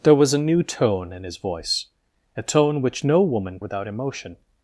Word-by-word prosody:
There 155 Hz, -1 st, +9 dB
was 145 Hz, -1 st, +5 dB
a 145 Hz, -, +3 dB
new 165 Hz, +3 st, +2 dB
tone 95 Hz, -, -1 dB
in 90 Hz, +1 st, -14 dB
his 90 Hz, -1 st, -10 dB
voice, 85 Hz, -3 st, -3 dB, 0.5 s
a -, -, -6 dB
tone 150 Hz, -1 st, +3 dB
which 130 Hz, -1 st, -2 dB
no 155 Hz, +6 st, +5 dB
woman 95 Hz, -, -1 dB
without 100 Hz, 0 st, -7 dB
emotion. 115 Hz, -5 st, -8 dB
125 Hz, 195 wpm, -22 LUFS, 95-150 Hz, 0.5 s, There